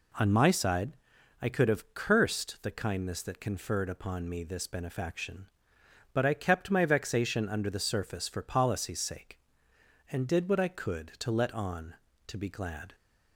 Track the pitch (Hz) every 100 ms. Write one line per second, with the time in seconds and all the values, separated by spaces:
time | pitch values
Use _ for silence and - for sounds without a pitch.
0 | _ - 104 104 151 185 95 90 107 -
1 | _ _ _ _ 123 - 117 104 - -
2 | - 220 180 - - - 104 - 110 95
3 | 92 85 - 90 - 98 - 104 92 92
4 | 92 90 87 87 82 92 - 90 87 -
5 | 85 - - 87 95 _ _ _ _ -
6 | _ 135 135 151 - 180 - 190 170 147
7 | - 123 117 120 104 107 101 98 - 107
8 | 92 90 - 101 - 127 127 95 - 87
9 | - 80 - - _ _ _ _ _ _
10 | _ 139 127 170 180 190 180 - - 82
11 | 80 - - 113 120 113 98 85 82 -
12 | _ _ - 98 95 - 90 76 87 -
13 | _ _ _